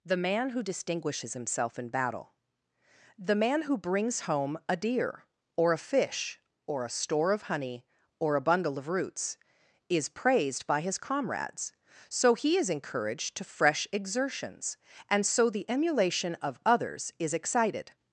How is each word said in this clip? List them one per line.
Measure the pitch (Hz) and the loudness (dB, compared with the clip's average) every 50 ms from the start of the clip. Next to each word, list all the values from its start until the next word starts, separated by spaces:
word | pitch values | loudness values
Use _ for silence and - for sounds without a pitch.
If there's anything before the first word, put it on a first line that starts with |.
| _ | _
The | 165 185 | 0 0
man | 180 175 180 196 220 254 269 | 0 2 0 0 0 0 -2
who | 233 254 220 | -2 -4 -4
distinguishes | 196 180 - - - 170 170 160 151 143 - - 113 - | -4 -6 -6 -4 -4 -4 -2 -2 -4 -4 -4 -8 -8 -8
himself | 127 120 - - - 123 117 - | -8 -6 -6 -2 -2 -2 -2 -4
in | - 123 120 | -8 -8 -4
battle; | 120 131 131 123 110 95 - - _ _ _ _ _ _ _ _ _ _ _ _ _ - - - _ - | -2 0 0 0 -2 -6 -12 -14 _ _ _ _ _ _ _ _ _ _ _ _ _ -20 -20 -20 _ -8
the | 185 180 208 | -2 0 2
man | 208 214 240 277 311 311 | 2 2 2 2 0 2
who | 294 285 | 0 -2
brings | 208 - 175 185 196 214 247 233 - | -2 0 0 0 2 0 0 -2 -4
home | - - 156 143 139 139 151 165 _ | -2 0 0 0 0 -2 -4 -4 _
a | - 180 | -2 -2
deer, | 170 208 226 254 240 143 90 - - - _ _ _ _ _ _ | 0 0 -2 0 0 -2 -2 -4 -8 -18 _ _ _ _ _ _
or | - 165 170 165 | 2 4 4 4
a | 160 - | 2 -2
fish, | - - 269 180 - - - - - - _ _ _ _ _ _ | 0 2 2 2 2 -2 -6 -6 -8 -10 _ _ _ _ _ _
or | - 151 131 123 | -6 -4 -4 -4
a | 117 | -4
store | - - - - 160 151 156 185 | -4 -6 -4 0 2 2 4 2
of | 202 214 - | 2 0 0
honey, | - 180 147 139 127 123 120 _ _ _ _ _ _ _ _ | -4 -4 -2 -2 -6 -8 -10 _ _ _ _ _ _ _ _
or | 160 151 147 | 0 2 2
a | 143 | 4
bundle | 131 156 170 185 175 156 135 143 | 4 4 4 4 4 -2 -2 -4
of | 131 151 | -4 -2
roots | 180 190 147 92 _ - - - - _ _ _ _ _ _ _ _ _ _ _ | -2 -2 -2 -4 _ -6 -8 -8 -8 _ _ _ _ _ _ _ _ _ _ _
is | 175 160 147 - | 0 0 0 -2
praised | _ - - 254 269 226 151 135 131 - - | _ 0 2 4 4 4 2 0 -2 -6 -2
by | - 147 147 | 0 0 0
his | 160 190 185 - | 0 -2 -4 -4
comrades; | - - 180 285 262 165 113 73 69 - - - - - _ _ _ _ - - - _ | -4 -4 -4 -2 -2 -2 -4 -4 -6 -6 -8 -10 -10 -12 _ _ _ _ -20 -20 -16 _
so | - - - 247 233 | -2 4 4 4 4
he | - - 294 330 | 4 2 2 2
is | 381 311 190 | 2 2 0
encouraged | 165 143 - - - 127 107 107 117 - - - _ | -2 -4 -4 -4 -4 -2 -2 -2 -4 -4 -6 -8 _
to | - 196 - - | -10 -12 -12 0
fresh | - 160 147 151 - - - | 6 6 6 6 4 -4 -4
exertions, | - 208 196 190 190 247 269 269 - - - 101 90 - - - - _ _ - - - - _ | -4 -6 -4 -2 -2 0 -2 -2 -2 -6 -8 -10 -10 -8 -10 -10 -10 _ _ -20 -20 -20 -2 _
and | 202 202 202 | 2 2 2
so | - - - 233 240 | 2 4 4 4 4
the | 202 208 180 - | 2 -2 -4 -2
emulation | 240 269 320 339 311 247 190 180 - - - 175 170 | 0 0 2 2 4 4 2 2 2 -2 -2 -4 -4
of | - - 147 123 - _ | -2 -4 -4 -4 -2 _
others | 220 240 214 135 87 73 - - - - _ | 4 4 4 2 -4 -6 -8 -10 -10 -6 _
is | 170 151 | -2 -2
excited. | 160 160 - - - 247 226 214 - 107 - - _ _ _ _ | -2 -2 -4 0 0 2 2 2 -2 -6 -10 -10 _ _ _ _